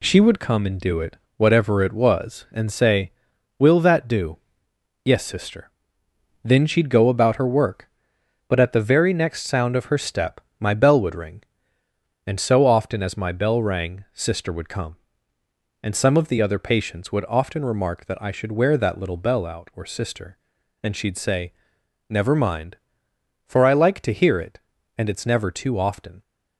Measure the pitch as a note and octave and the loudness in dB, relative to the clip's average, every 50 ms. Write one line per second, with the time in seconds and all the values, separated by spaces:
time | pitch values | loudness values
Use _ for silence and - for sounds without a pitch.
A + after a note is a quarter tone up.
0 | - - - F#3+ G#3 A#3 A3 - - - A#2 G#2+ G2+ F#2+ F#2+ F#2 - F#2+ E2+ E2 | -2 4 4 6 6 6 2 2 -2 -2 -2 0 0 -2 -4 -4 -4 -4 -2 -2
1 | D#2+ - - _ _ _ _ _ G#2+ G#2+ A2 A#2 G#2+ G#2+ G#2 G2 F#2+ F#2 - G#2 | -6 -8 -10 _ _ _ _ _ 4 4 4 4 2 2 0 0 0 0 0 2
2 | B2+ A#2+ F#2+ E2+ F2 - - - - _ - A2+ A2 G#2+ - - B2 A2+ G#2 G2 | 2 2 2 2 -2 -10 -14 -18 -20 _ -6 -6 -4 -4 0 2 2 4 4 2
3 | F#2+ - _ _ _ _ _ _ _ _ _ _ C3+ D3+ E3+ F3 E3 F3+ E3+ D3+ | 0 -4 _ _ _ _ _ _ _ _ _ _ 4 6 6 6 4 4 2 2
4 | - A2+ A#2+ G#2 F2+ D#2 D#2 _ _ _ _ _ _ _ _ _ _ _ _ _ | 0 -2 -2 -2 -2 -4 -8 _ _ _ _ _ _ _ _ _ _ _ _ _
5 | _ - B2+ - - - - F2+ - - - - - _ _ _ _ _ _ _ | _ 0 0 0 0 -10 -12 -12 -14 -14 -16 -18 -20 _ _ _ _ _ _ _
6 | _ _ _ _ _ _ _ _ - A2+ B2+ C3+ D3+ D#3 - F3+ D#3+ C3+ B2 A2+ | _ _ _ _ _ _ _ _ 0 2 4 4 4 2 0 0 0 2 4 4
7 | A2+ B2 B2+ A#2 A#2 A2+ A2 - C3 B2 B2 C#3+ C#3 F#2+ F#2 - - _ _ _ | 4 4 4 4 2 2 2 0 -2 0 2 0 0 0 -2 -10 -20 _ _ _
8 | _ _ _ _ _ _ _ _ _ _ C3+ B2 B2+ B2 - A#2 G#2+ G#2+ C3 D3+ | _ _ _ _ _ _ _ _ _ _ 4 4 4 4 2 -2 2 2 2 2
9 | E3+ F#3+ F#3 E3 D#3+ E3 - - - - - B2+ B2 A#2+ A#2+ B2+ - - D3 C3 | 2 2 0 0 -2 -2 -4 -8 -8 -4 -2 -2 0 0 -2 -4 -2 -2 -4 -4
10 | - - _ G2 E2 D#2+ _ - _ _ _ _ G2+ G#2 G#2 G#2 B2+ C#3+ D3 C3+ | -4 -6 _ -4 -4 -4 _ -14 _ _ _ _ -2 -2 2 4 4 4 4 4
11 | G2+ E2+ E2 F2 E2 D#2+ F2 G#2 _ _ _ _ _ _ _ _ _ _ _ _ | 2 -2 -6 -8 -12 -12 -16 -20 _ _ _ _ _ _ _ _ _ _ _ _
12 | _ _ _ _ _ G2 G2 F#2+ - - C3 B2+ C#3+ C3 A#2 A2 - _ - G#2 | _ _ _ _ _ -8 -6 -6 0 2 4 4 6 4 4 2 0 _ -6 -4
13 | F#2+ F2+ - G#2 F#2+ F2+ F2 F2+ G2+ A2 A#2 A#2+ A2 G#2 F#2+ F2 E2+ E2+ F2+ F#2+ | -4 -6 -6 -6 -6 -6 -4 -4 -2 -2 0 0 0 -2 -2 -4 -4 -8 -10 -14
14 | G2 _ _ - - - G#2+ - - G2 E2+ E2 D#2+ _ - G#2 E2+ D#2+ E2 _ | -18 _ _ -8 -4 -4 -4 -4 -6 -8 -8 -8 -10 _ -8 -8 -8 -8 -12 _
15 | _ _ _ _ _ _ _ _ _ _ _ _ _ _ _ _ - A2 G2+ - | _ _ _ _ _ _ _ _ _ _ _ _ _ _ _ _ -10 -8 -4 0
16 | - C3+ C#3+ D#3+ D#3 - C3 A2+ G#2+ G2 G2+ G2 - - A#2 A2 - - - E2+ | 2 2 2 2 0 0 -2 -2 0 -2 -2 -6 -2 -2 -2 -2 -2 -6 -14 -16
17 | F2 - - G2+ - - A2 B2 C3+ - - D#3+ C#3+ B2 A2+ G2+ F#2+ E2+ F2 - | -12 -6 -6 -6 -6 -2 -2 -2 -2 -2 -8 -6 -6 -4 -4 -4 -4 -4 -6 -8
18 | _ - F#2+ - G#2 G2+ F#2+ - - G#2+ G#2+ A2+ A#2+ C#3 D3+ C3 G#2+ F#2 E2+ F2 | _ -10 -10 -8 -8 -10 -10 -8 -10 -8 -2 0 0 2 2 0 0 -2 -4 -6
19 | F#2+ F#2+ F2 E2+ F#2 A#2 C3 A2+ F2 E2+ E2 E2 F2+ - _ F#2+ F2+ - - - | -8 -8 -8 -6 -4 -2 -2 -2 -4 -8 -12 -14 -18 -20 _ -16 -16 -12 -8 -8
20 | A2+ - - - - F#2 - _ _ _ _ _ _ _ _ _ - G#2+ F#2+ - | -8 -8 -8 -14 -16 -18 -20 _ _ _ _ _ _ _ _ _ -8 -8 -6 -4
21 | - G2+ F#2 - - G#2+ G2 F2+ F2 F2 _ _ _ _ _ _ _ _ _ _ | -6 -6 -6 -4 -4 -2 -2 -2 -4 -10 _ _ _ _ _ _ _ _ _ _
22 | _ _ A2 G#2 G2+ A#2+ D3+ D#3 B2+ F#2+ E2+ D#2+ D#2+ F2 - _ _ _ _ _ | _ _ -2 0 2 2 2 2 0 -2 -2 -6 -10 -14 -20 _ _ _ _ _
23 | _ _ _ _ _ _ _ _ _ _ - C3 B2+ C3 C#3 D3 D#3+ F#3 G3 - | _ _ _ _ _ _ _ _ _ _ 2 4 4 6 6 4 4 2 2 0
24 | - - G#2 - F3+ E3+ A2 F2 E2 F2+ _ - _ _ _ _ _ _ _ - | -4 -6 0 2 2 2 2 0 -4 -10 _ -20 _ _ _ _ _ _ _ -4
25 | A2+ G#2 G2 - - A#2+ A#2+ A#2 G#2 F#2 - - - C3+ A#2+ G2 F#2 G2+ G2 - | -4 -4 -4 -4 -2 -2 0 0 0 -4 -6 -6 -6 -4 -2 0 -2 -2 -4 -6
26 | - E2+ F2 G2 _ _ _ _ _ _ _ | -18 -20 -20 -20 _ _ _ _ _ _ _